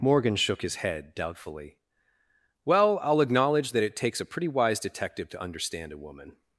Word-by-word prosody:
Morgan 130 -4 +4
shook 95 - +1
his - - -3
head 75 0 -5
doubtfully. 75 -1 -9 0.9
"Well, 205 0 +5
I'll 150 +1 +4
acknowledge 135 +1 +3
that 120 - +2
it 105 - -2
takes 120 -2 -2
a - - -5
pretty 175 +1 -5
wise 120 -8 +2
detective - - -7
to - - -10
understand 80 -2 -7
a 75 - -14
woman." 75 -1 -18
120 Hz, 175 wpm, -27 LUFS, -, 0.9 s, Well